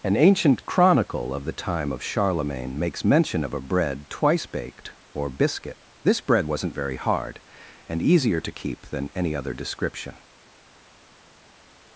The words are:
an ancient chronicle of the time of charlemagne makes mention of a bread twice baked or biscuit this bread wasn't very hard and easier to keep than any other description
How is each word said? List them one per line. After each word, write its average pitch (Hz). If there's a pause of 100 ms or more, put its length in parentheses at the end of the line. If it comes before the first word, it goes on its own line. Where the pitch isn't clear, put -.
an 101
ancient 156
chronicle 110
of 69
the 73
time 78
of 65
charlemagne 71
makes 85
mention 113
of 64
a 69
bread 71
twice 156
baked - (200)
or 73
biscuit - (280)
this 220
bread 107
wasn't 76
very 69
hard 64 (480)
and 82
easier 123
to -
keep -
than 69
any 85
other 67
description - (1800)